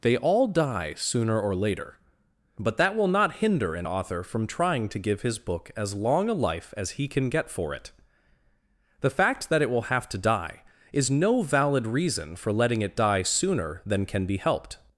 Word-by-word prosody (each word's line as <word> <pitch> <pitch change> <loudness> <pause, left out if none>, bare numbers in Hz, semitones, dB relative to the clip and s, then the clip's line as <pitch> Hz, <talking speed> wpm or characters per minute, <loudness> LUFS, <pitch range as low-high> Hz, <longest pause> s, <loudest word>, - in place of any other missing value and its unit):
They 120 +1 +4
all 220 - +4
die 165 - 0
sooner 110 -2 +1
or 100 -2 -1
later; 100 -1 -3 0.6
but 110 +1 -2
that 190 +5 +4
will 210 -3 +3
not 200 +3 +3
hinder 195 - +1
an 85 -1 -6
author 90 0 -4
from 110 +4 -4
trying 135 - 0
to 105 - -7
give 105 0 -2
his 115 -3 -1
book 85 -7 -7
as 100 -2 -4
long 140 - +1
a 230 - +1
life 85 - -2
as 95 -3 -4
he 140 0 -4
can 135 -2 -1
get 160 +5 -1
for - - -4
it. - - -14 1.1
The - - +2
fact 265 +1 +2
that 160 -2 +4
it 145 - +1
will 120 -2 +1
have 125 0 -1
to 100 - -6
die 110 +2 -1 0.3
is 140 -2 +2
no 210 - +4
valid 140 - +2
reason 125 - -1
for 105 +4 -3
letting 120 0 +2
it 100 -3 -4
die 105 -5 +3
sooner 170 - +1
than 100 -1 -1
can 95 0 -2
be 100 0 -2
helped. - - -2
115 Hz, 200 wpm, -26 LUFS, 100-155 Hz, 1.1 s, They